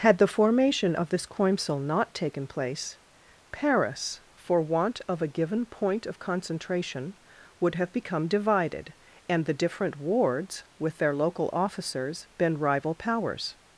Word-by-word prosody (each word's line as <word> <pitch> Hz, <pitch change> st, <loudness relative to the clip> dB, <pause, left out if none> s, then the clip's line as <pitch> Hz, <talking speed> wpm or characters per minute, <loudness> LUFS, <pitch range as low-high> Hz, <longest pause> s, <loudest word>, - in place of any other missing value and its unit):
Had 220 Hz, -3 st, +8 dB
the 200 Hz, -, +8 dB
formation 225 Hz, -, +4 dB
of 170 Hz, 0 st, -1 dB
this 180 Hz, -2 st, -1 dB
coimcil 190 Hz, -8 st, +1 dB
not 150 Hz, +3 st, 0 dB
taken 145 Hz, -4 st, -4 dB
place, 135 Hz, +2 st, -5 dB, 0.5 s
Paris, 290 Hz, 0 st, +1 dB
for 175 Hz, -2 st, +1 dB
want 165 Hz, +9 st, 0 dB
of 180 Hz, -2 st, -2 dB
a 160 Hz, -, +1 dB
given 170 Hz, -, -1 dB
point 205 Hz, +1 st, -2 dB
of -, -, -9 dB
concentration, 175 Hz, -3 st, -4 dB, 0.4 s
would 175 Hz, -1 st, +2 dB
have 180 Hz, 0 st, -1 dB
become 170 Hz, -8 st, -2 dB
divided, 195 Hz, -6 st, +1 dB, 0.3 s
and 170 Hz, -2 st, +2 dB
the 160 Hz, -, +1 dB
different 170 Hz, +3 st, -1 dB
wards, 185 Hz, -, 0 dB, 0.2 s
with 160 Hz, 0 st, -3 dB
their 150 Hz, -3 st, +2 dB
local 160 Hz, +2 st, 0 dB
officers, 170 Hz, -5 st, -3 dB
been 165 Hz, -3 st, +2 dB
rival 145 Hz, +2 st, +1 dB
powers. 230 Hz, +4 st, -2 dB
175 Hz, 145 wpm, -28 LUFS, 155-200 Hz, 0.5 s, Had